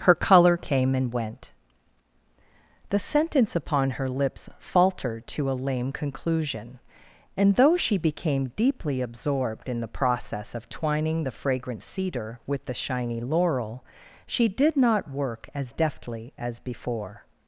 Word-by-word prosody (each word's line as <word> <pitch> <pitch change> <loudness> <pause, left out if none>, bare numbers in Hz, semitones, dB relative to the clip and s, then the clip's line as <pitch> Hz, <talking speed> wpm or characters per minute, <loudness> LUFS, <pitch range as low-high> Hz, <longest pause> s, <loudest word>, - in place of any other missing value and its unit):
Her 180 - +8
color 175 -1 +7
came 130 -5 +1
and 130 -2 0
went. 115 -2 -5 1.4
The 205 0 +2
sentence 295 - +2
upon 140 -4 +1
her 130 +2 -3
lips 135 +1 -2
faltered 155 -12 +1
to 140 -3 -2
a - - +1
lame 130 0 -2
conclusion, 140 -5 -3 0.6
and 200 0 +5
though 295 +7 +7
she 215 - +2
became 150 -6 -1
deeply 210 - 0
absorbed 125 0 -3
in 120 -2 -2
the 115 - -5
process 120 -4 -2
of 120 - -8
twining 155 +1 -1
the 130 - -3
fragrant 130 -3 -3
cedar 125 - -4
with 140 0 -3
the 125 - -4
shiny 120 -2 -2
laurel, 130 -4 0 0.4
she 235 - +2
did 285 +9 +2
not 225 - +3
work 135 -5 -5
as 140 -4 -5
deftly 120 -6 -3
as 120 -1 -5
before. 115 -4 -7
135 Hz, 140 wpm, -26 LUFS, 120-170 Hz, 1.4 s, Her